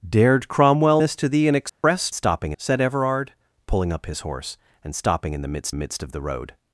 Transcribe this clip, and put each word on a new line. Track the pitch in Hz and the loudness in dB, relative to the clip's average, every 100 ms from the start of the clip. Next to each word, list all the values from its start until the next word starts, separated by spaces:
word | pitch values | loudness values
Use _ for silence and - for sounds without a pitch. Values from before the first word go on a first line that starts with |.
| 87 | 2
"Dared | 107 120 131 - | 4 6 4 2
Cromwell | - 143 147 156 156 | 4 4 6 4 4
this | 156 - | 2 0
to | 143 | 0
thee | 147 151 | 2 2
in | |
express | 143 - _ 151 180 - | 2 -2 _ 0 0 -4
stopping?" | - - - 76 76 | -2 -2 0 -4 -6
said | - 131 | -2 0
Everard, | 127 139 131 131 135 _ _ _ - | 0 0 -2 -2 -6 _ _ _ -2
pulling | 104 90 | 0 0
up | 82 - | -2 -6
his | 76 | -10
horse, | - 65 - - _ _ | -8 -8 -10 -16 _ _
and | 76 76 | -12 -4
stopping | 110 85 80 | -2 -2 -2
in | 73 | -6
the | 71 | -4
midst | 73 - | -6 -6
midst | 71 73 - | -6 -6 -8
of | 71 | -8
the | 76 | -8
road. | 71 65 - _ _ | -6 -6 -10 _ _